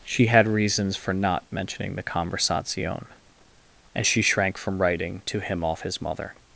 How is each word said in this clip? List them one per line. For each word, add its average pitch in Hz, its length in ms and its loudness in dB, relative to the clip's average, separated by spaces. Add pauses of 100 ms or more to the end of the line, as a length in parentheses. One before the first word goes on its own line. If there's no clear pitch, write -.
She - 220 4
had 113 220 8
reasons 104 500 2
for - 160 -4
not 95 380 0
mentioning 95 440 -6
the 98 80 -6
conversazione; - 1000 -4 (920)
and - 100 0
she - 180 2
shrank 95 360 2
from 95 240 -2
writing 87 460 0
to 107 120 -4
him 90 240 -4
off 80 200 -2
his 92 200 -6
mother. - 360 -6 (180)